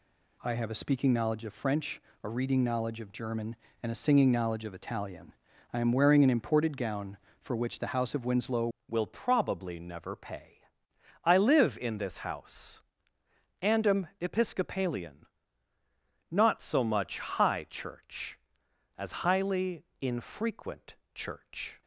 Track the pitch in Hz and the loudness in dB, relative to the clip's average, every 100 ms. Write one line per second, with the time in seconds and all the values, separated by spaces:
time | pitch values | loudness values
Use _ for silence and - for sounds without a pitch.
0 | _ _ _ _ 123 117 110 110 - 135 | _ _ _ _ -4 -4 -2 -4 -2 2
1 | 135 120 113 110 110 - 139 151 - - | 4 4 2 -2 -8 -4 0 0 -2 -12
2 | _ _ 107 117 131 131 123 117 113 113 | _ _ -6 -4 0 2 2 0 -2 -6
3 | 104 - 113 113 110 117 _ _ 113 113 | -12 -8 -6 -4 -6 -10 _ _ -6 -2
4 | - 143 131 120 113 113 110 95 - 113 | 4 6 6 4 2 -2 -6 -10 -6 -6
5 | 101 87 87 - _ _ _ 120 117 123 | -6 -10 -16 -20 _ _ _ 0 2 4
6 | 143 147 135 120 - 151 160 135 117 104 | 6 8 6 4 2 2 2 -2 -4 -4
7 | 98 101 _ _ - 117 117 - 113 131 | -8 -12 _ _ -6 -2 -2 -4 -4 -2
8 | 127 139 120 123 120 120 117 - - 113 | 0 -2 0 0 2 -2 -2 -4 -2 0
9 | 104 - - 247 135 90 90 87 87 85 | 0 -4 2 2 2 -2 -4 -8 -8 -8
10 | 90 98 - 78 - _ _ _ _ _ | -8 -10 -10 -12 -12 _ _ _ _ _
11 | _ _ - 185 214 311 151 104 123 107 | _ _ 4 4 6 6 4 0 -4 -2
12 | 98 - 95 73 - - - - _ _ | -4 -4 -8 -8 -10 -16 -16 -20 _ _
13 | _ _ _ _ _ _ 196 220 208 196 | _ _ _ _ _ _ 0 2 4 2
14 | 180 _ 170 - 233 - 180 190 185 113 | -2 _ -4 0 -2 -2 -4 -2 -2 -2
15 | 82 69 - _ _ _ _ _ _ _ | -8 -14 -20 _ _ _ _ _ _ _
16 | _ _ _ 180 220 - - 143 117 107 | _ _ _ 4 4 2 -2 0 2 0
17 | 95 - - - 113 95 78 - 80 - | -2 -8 -8 0 2 2 -6 -10 -12 -14
18 | _ - - - _ _ _ _ _ - | _ -14 -14 -14 _ _ _ _ _ -8
19 | - - 175 190 196 190 185 170 _ _ | -8 -2 0 2 0 -2 -4 -6 _ _
20 | 131 120 - - 226 - - 73 - - | -4 -4 -6 -6 -6 -4 -10 -10 -16 -20
21 | _ - - 73 _ - - - | _ -12 -10 -10 _ -12 -12 -14